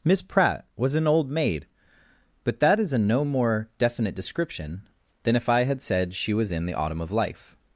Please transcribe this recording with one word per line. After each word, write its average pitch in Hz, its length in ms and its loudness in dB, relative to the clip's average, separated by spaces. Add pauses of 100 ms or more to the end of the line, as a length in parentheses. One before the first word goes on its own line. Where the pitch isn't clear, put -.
Miss 185 200 2
Pratt 131 420 0 (100)
was 135 200 0
an 160 100 0
old 156 240 2
maid; 131 380 -2 (760)
but - 160 -4
that 175 200 4
is 196 120 -2
a 139 60 0
no 110 260 2
more 117 540 0
definite 120 380 0
description 95 640 -6 (420)
than 117 120 2
if 117 120 0
I 123 180 2
had 135 140 -2
said 92 360 0
she - 180 -2
was 107 180 0
in 82 140 -2
the 87 80 -4
autumn 78 280 -4
of 82 100 -6
life. - 440 -4 (200)